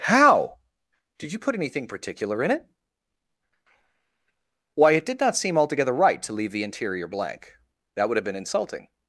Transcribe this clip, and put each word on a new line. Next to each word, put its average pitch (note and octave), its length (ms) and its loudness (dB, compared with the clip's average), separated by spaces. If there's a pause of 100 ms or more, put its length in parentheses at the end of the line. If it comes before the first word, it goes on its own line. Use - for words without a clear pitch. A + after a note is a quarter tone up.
"How? A3+ 580 4 (580)
did D3+ 140 -10
you A3 80 -10
put C4+ 160 -4
anything C#3+ 320 -6
particular G2+ 560 -6
in F3+ 80 0
it?" D#4 140 -2 (2000)
"Why, D#3 180 8
it D#3+ 140 0
did C4 140 -4
not B3+ 160 2
seem F3 220 0
altogether C#3+ 340 2
right C#3+ 320 2
to - 80 -10
leave G#2+ 200 -6
the G#2 120 -4
interior F#2+ 440 -6
blank; G2 460 -8 (420)
that G2+ 120 0
would A#2 80 0
have G#2 80 0
been G2 120 -6
insulting. F#2+ 520 -6 (200)